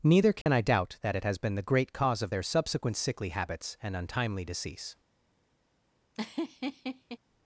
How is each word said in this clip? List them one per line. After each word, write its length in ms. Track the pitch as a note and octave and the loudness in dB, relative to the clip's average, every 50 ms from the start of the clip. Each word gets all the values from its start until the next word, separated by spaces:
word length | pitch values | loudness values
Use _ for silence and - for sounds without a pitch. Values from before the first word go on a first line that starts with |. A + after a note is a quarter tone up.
| - | 6
Neither 300 | D3+ E3+ F#3+ G3 A3 G3 | 8 6 8 6 4 2
can 180 | - - D3+ | 2 2 4
I 100 | C#3 A#2+ | 4 4
doubt 360 | G2+ B2+ A#2+ G2 F2+ - - - | 4 4 4 2 2 -2 -8 -6
that 140 | - G#2+ F#2+ | -4 -2 -2
it 80 | F#2+ - | 0 0
has 140 | G#2 G2 | -2 -2
been 160 | F2+ - A2 G2 | 0 -2 -2 -2
the 80 | G2+ | -2
great 320 | F#2 - C3 C3 C3 - - | 0 2 2 2 2 0 -2
cause 300 | - C#3 C3 A#2+ G#2 A2+ | 0 0 2 2 0 -2
of 80 | F2+ | -2
their 140 | A2 F#2+ | -2 -4
subsequent 540 | F#2+ - - E3 D#3 - - C#3+ - A#2+ G#2+ | -2 2 0 0 0 2 -4 -2 -2 -2 -2
sickly 340 | - - C#3 A#2+ - G#2+ F#2 | -2 -2 -4 -4 -4 -6 -4
habits 460 | F2+ G2 F2+ E2+ E2+ - - - - _ | -2 -4 -4 -4 -6 -8 -8 -14 -12 _
and 140 | - G#2 F#2 | -8 -6 -4
untimely 480 | F2+ F2 - - B2+ A#2+ A2+ G2+ F#2+ F2+ | -4 -6 -4 -2 -2 -2 -2 -2 -4 -6
decease." 500 | F2 F2 - - E2+ E2 - - - - _ _ _ _ _ _ _ _ _ _ _ _ _ _ _ _ _ _ _ _ _ _ _ _ - G#3+ - - - E4 - - _ B3+ C#4+ - _ _ B3+ C4 C4 _ _ A#3+ - _ _ _ _ _ | -6 -8 -6 -8 -8 -10 -10 -14 -16 -16 _ _ _ _ _ _ _ _ _ _ _ _ _ _ _ _ _ _ _ _ _ _ _ _ -8 -8 -6 -4 -6 -6 -6 -6 _ -8 -8 -8 _ _ -10 -10 -10 _ _ -16 -16 _ _ _ _ _